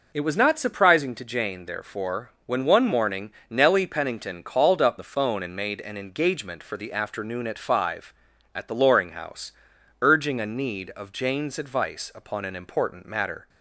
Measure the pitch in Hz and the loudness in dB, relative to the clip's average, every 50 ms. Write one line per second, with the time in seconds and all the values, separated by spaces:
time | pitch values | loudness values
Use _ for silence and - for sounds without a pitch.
0 | _ _ _ 147 147 156 147 185 247 294 311 - - 247 - - 202 180 170 160 | _ _ _ -2 0 0 2 4 4 4 4 2 -2 -4 2 6 6 8 8 6
1 | 143 131 117 - 127 113 120 123 113 101 92 92 87 85 87 87 - - - 101 | 4 -2 -6 -8 -10 -4 -4 -2 -2 -2 -4 -8 -10 -8 -10 -10 -10 -10 -6 -4
2 | 95 92 90 104 123 - _ _ _ - 123 127 131 143 180 233 262 226 147 120 | -2 -2 -2 -4 -6 -10 _ _ _ -4 -4 -2 4 4 6 6 6 4 2 2
3 | 110 104 98 95 101 107 _ - _ _ 113 120 139 160 190 196 190 175 - 151 | 2 0 -2 -4 -8 -10 _ -20 _ _ 2 4 6 6 6 4 0 0 -2 -2
4 | 143 131 120 107 - 101 90 87 82 - - 127 143 170 190 156 143 120 - - | -2 -2 -2 -4 -8 -10 -10 -10 -12 -4 2 4 4 4 4 4 4 2 2 0
5 | - - - 147 139 127 110 98 90 87 90 95 101 104 104 95 - 104 104 101 | -16 -6 -2 -2 0 0 0 -2 -4 -6 -6 -6 -6 -6 -6 -8 -10 -12 -10 -10
6 | 98 98 92 - 160 180 190 - 104 92 85 78 - - 110 92 104 117 - 104 | -12 -10 -4 0 0 0 0 -2 -8 -12 -12 -12 -10 -10 -10 -10 -8 -6 -4 -4
7 | 107 104 - - 107 110 117 123 120 113 107 - - - 123 107 92 85 82 85 | -4 -4 -6 -8 -6 -6 -6 -4 -4 -6 -8 -8 0 2 2 2 2 -2 -4 -6
8 | - - _ _ _ _ _ _ _ _ _ 95 - - 113 120 135 135 123 104 | -12 -20 _ _ _ _ _ _ _ _ _ -12 -8 -6 0 4 6 8 8 6
9 | 90 85 85 85 82 82 - - - - _ _ _ _ _ _ _ _ _ _ | 4 0 -10 -12 -12 -12 -12 -14 -14 -14 _ _ _ _ _ _ _ _ _ _
10 | 123 139 156 156 139 147 131 120 107 104 110 127 139 127 104 95 92 92 - - | 4 4 4 4 2 -2 -2 -2 -4 -4 -4 -4 -4 -4 -4 -6 -8 -10 -12 -14
11 | 104 98 - - 127 127 135 143 151 143 - - 143 131 127 131 107 82 80 - | -14 -12 -8 -4 -2 -2 -2 -2 -4 -6 -6 -8 -10 -4 -2 -2 -2 -2 -4 -10
12 | - - _ 110 _ - 107 104 98 95 92 90 90 - - 151 127 - - 90 | -12 -12 _ -20 _ -8 -6 -6 -6 -6 -8 -10 -12 -4 -2 -2 -2 -2 -4 -10
13 | - - 107 107 101 92 80 - - _ _ _ | -14 -6 -4 -4 -2 -4 -4 -10 -14 _ _ _